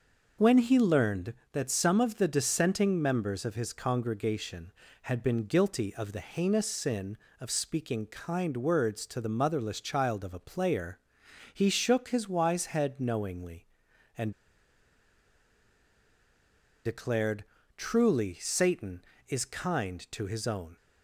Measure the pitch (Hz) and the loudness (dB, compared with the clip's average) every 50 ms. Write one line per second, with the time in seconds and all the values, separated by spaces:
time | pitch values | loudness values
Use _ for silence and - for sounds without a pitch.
0 | _ _ _ _ _ _ _ - 208 226 247 254 233 233 262 254 233 185 160 139 | _ _ _ _ _ _ _ 6 6 8 8 8 6 6 4 6 6 6 6 6
1 | 117 107 101 92 90 113 113 _ _ _ - 147 131 131 - - - 170 180 214 | 6 4 2 -2 -6 -8 -10 _ _ _ -6 -4 -4 -2 -2 2 4 4 6 4
2 | 247 233 214 - 196 160 139 143 127 - - - 170 180 190 - 202 196 190 175 | 4 2 2 0 0 2 2 0 0 0 2 2 2 2 4 2 2 2 2 2
3 | 151 139 131 120 101 101 98 95 - 120 104 113 117 - - - - 127 123 123 | 2 2 0 0 0 -2 -4 -2 -4 -6 -4 -4 -6 -6 -8 -4 -2 0 0 0
4 | 117 120 113 101 - 113 107 104 - - - 85 82 92 _ _ - - - _ | 0 -2 -4 -2 -2 -2 -2 -2 -6 -10 -10 -12 -14 -16 _ _ -20 -20 -20 _
5 | _ - 127 117 - 131 117 117 110 101 - 175 196 196 - - 107 98 - - | _ -4 -4 0 0 0 0 0 0 2 4 4 4 2 0 -4 -4 -4 -4 -8
6 | 110 101 101 98 - - - 165 175 190 208 220 208 - - - - 143 117 98 | -8 -8 -8 -10 -12 -8 -4 -2 0 2 2 2 0 -2 -6 -4 -4 -2 -2 -2
7 | 95 95 110 - _ _ _ _ 127 - - - - - - 160 - - 131 110 | -4 -8 -10 -12 _ _ _ _ -8 -6 -4 -4 -4 -4 -6 -6 -4 -4 -6 -6
8 | 107 - - - - - 170 180 185 165 131 120 120 156 175 156 120 110 104 - | -6 -8 -12 -14 -8 -6 -4 -2 -2 -2 -4 -2 0 2 2 2 2 0 -2 -4
9 | - - - 127 110 110 110 117 139 156 165 143 113 107 98 - - - - 139 | -12 -8 -8 -6 -4 -2 0 2 2 2 0 -2 -2 -4 -6 -6 -8 -4 -2 0
10 | 135 123 110 98 101 92 90 87 _ - - 180 185 185 151 98 85 87 90 _ | 0 0 -2 -4 -6 -8 -10 -12 _ -10 -6 -2 0 0 0 0 -2 -6 -12 _
11 | _ _ _ _ _ - - - - - _ - 196 196 - - - - 240 254 | _ _ _ _ _ -20 -20 -20 -20 -20 _ 0 2 2 2 2 4 4 2 2
12 | 247 - - 247 214 196 185 170 165 165 175 175 - - - 156 143 143 127 135 | 2 -2 -4 -4 -2 -2 0 2 2 2 2 0 -4 -4 -2 -2 -2 -2 -2 -4
13 | 127 120 117 110 104 95 90 90 90 87 85 87 _ _ _ _ _ _ _ _ | -2 -2 0 -2 -2 -4 -6 -8 -10 -12 -14 -16 _ _ _ _ _ _ _ _
14 | _ _ _ - 113 110 101 _ _ _ _ _ _ _ _ _ _ _ _ _ | _ _ _ -6 -4 -4 -6 _ _ _ _ _ _ _ _ _ _ _ _ _
15 | _ _ _ _ _ _ _ _ _ _ _ _ _ _ _ _ _ _ _ _ | _ _ _ _ _ _ _ _ _ _ _ _ _ _ _ _ _ _ _ _
16 | _ _ _ _ _ _ _ _ _ _ _ _ _ _ _ _ _ 117 113 - | _ _ _ _ _ _ _ _ _ _ _ _ _ _ _ _ _ -8 -8 -6
17 | - 123 120 113 110 110 107 104 101 _ _ _ _ _ _ - - - - 233 | -4 -2 0 0 0 0 -2 -4 -10 _ _ _ _ _ _ -12 -8 0 2 4
18 | 240 226 170 120 107 95 87 - - - - - 185 180 170 - - 95 90 90 | 4 6 4 2 0 -2 -6 -10 -8 -6 0 2 2 2 0 -2 -6 -10 -10 -12
19 | _ _ _ _ _ - 143 123 - _ - - - 185 175 139 104 92 90 85 | _ _ _ _ _ -8 -6 -6 -6 _ -8 -6 -4 -2 -2 -2 -2 -4 -6 -10
20 | - _ - - 107 92 110 110 110 123 107 98 85 82 87 _ _ _ _ _ | -12 _ -8 -8 -6 -6 -4 -4 -4 -4 -4 -4 -6 -12 -16 _ _ _ _ _